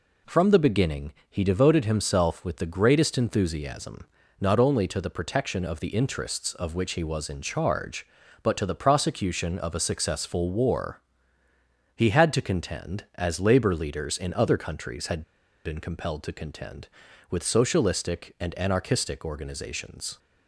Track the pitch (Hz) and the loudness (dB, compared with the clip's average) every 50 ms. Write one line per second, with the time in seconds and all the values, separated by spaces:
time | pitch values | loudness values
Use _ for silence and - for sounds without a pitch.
0 | _ _ _ _ _ - - 160 185 208 202 185 147 135 98 101 92 80 73 71 | _ _ _ _ _ 2 4 4 6 8 6 6 6 6 4 4 2 2 0 -4
1 | 69 76 - _ _ _ - - 98 95 92 92 131 151 160 160 104 110 110 107 | -6 -10 -12 _ _ _ -2 0 2 2 4 6 6 6 6 6 4 2 0 2
2 | - - - 92 87 82 - - - 92 82 - 90 82 82 92 101 120 143 156 | 2 2 4 4 4 4 0 -2 -8 -8 -4 -4 -6 -6 0 2 4 6 6 6
3 | 156 - - 131 120 107 - 110 95 82 80 76 73 67 60 - - - 55 - | 4 2 0 -2 -2 0 2 0 0 0 -2 -6 -6 -8 -10 -10 -12 -14 -14 -16
4 | - _ _ _ _ _ _ _ 98 95 104 113 123 143 143 117 95 87 - 101 | -18 _ _ _ _ _ _ _ 2 2 4 6 4 4 4 2 0 0 -2 -4
5 | 87 90 - - - - - 139 - - - 98 87 73 80 78 90 - - 107 | -6 -4 -6 -6 -8 -2 -2 -2 -2 -2 -4 -4 -4 -4 -6 -6 -6 -4 0 -2
6 | 107 101 - - 67 - - - - - - - 90 82 80 90 92 - - 92 | -2 -2 -2 -8 -8 -8 -8 -8 -8 -8 -6 -6 -6 -4 -4 -4 -4 -4 -4 -6
7 | 85 78 78 78 76 - 73 71 73 - - 156 165 120 73 - - - - - | -4 -4 -4 -4 -6 -6 -10 -8 -10 -6 -4 -2 0 0 0 -2 -4 -8 -12 -12
8 | - _ _ _ _ - - _ _ 113 104 - 104 90 87 - - 139 143 143 | -14 _ _ _ _ -20 -20 _ _ -2 0 0 -2 -4 -4 2 4 4 4 4
9 | - 160 143 - 104 90 85 - - 85 87 95 - 85 - - - - 101 - | 2 -2 -2 -2 -4 -2 -2 -2 -2 -4 -4 -4 -4 -4 -2 -2 -2 -2 -2 -2
10 | - - 78 - - - - 90 87 87 90 110 127 123 85 57 50 50 - _ | -2 -2 -2 -4 -6 -4 -2 -2 -2 0 0 0 2 2 0 0 -4 -8 -10 _
11 | _ _ _ _ _ _ _ _ _ _ _ _ _ _ _ _ _ _ _ - | _ _ _ _ _ _ _ _ _ _ _ _ _ _ _ _ _ _ _ 2
12 | 117 110 95 147 165 160 - 127 - - 98 87 - - 82 67 50 - 90 101 | 2 4 6 6 4 4 4 -2 -2 0 -2 -2 -2 -6 -10 -10 -8 -8 -8 -10
13 | - _ _ - 87 87 80 82 92 107 123 135 113 101 90 78 82 73 71 76 | -10 _ _ -4 -2 -2 -2 0 4 6 6 6 6 4 0 0 -4 -6 -4 -6
14 | 73 71 - - 92 90 76 107 117 - 135 - - - 78 71 - - 58 - | -6 -6 -6 -4 -6 -6 0 0 2 2 2 0 0 -8 -8 -8 -8 -10 -10 -8
15 | - - 90 78 78 _ _ _ _ _ _ _ _ 82 80 82 - 92 85 - | -4 -4 -4 -6 -6 _ _ _ _ _ _ _ _ -8 -8 -6 -6 -8 -8 -6
16 | - 85 76 76 - - - - 82 76 - - - - - - 117 _ _ - | -6 -6 -6 -6 -8 -10 -10 -8 -10 -10 -10 -12 -12 -12 -12 -14 -16 _ _ -20
17 | - - - - _ _ - 87 - - - 113 123 - - 175 117 92 85 - | -20 -20 -20 -20 _ _ -4 -2 -2 2 4 4 4 4 4 2 2 2 0 0
18 | - - 85 - - - - _ 87 87 - - 92 98 95 92 - - 135 - | -4 -4 -6 -6 -8 -20 -10 _ -6 -6 -4 -2 0 0 0 0 2 0 -2 0
19 | - - 73 - - 80 73 73 73 69 69 - - - - - - - - - | 0 -6 -8 -8 -6 -8 -8 -6 -8 -10 -8 -10 -10 -8 -10 -10 -12 -12 -14 -12
20 | - - - _ _ _ _ _ _ | -12 -12 -12 _ _ _ _ _ _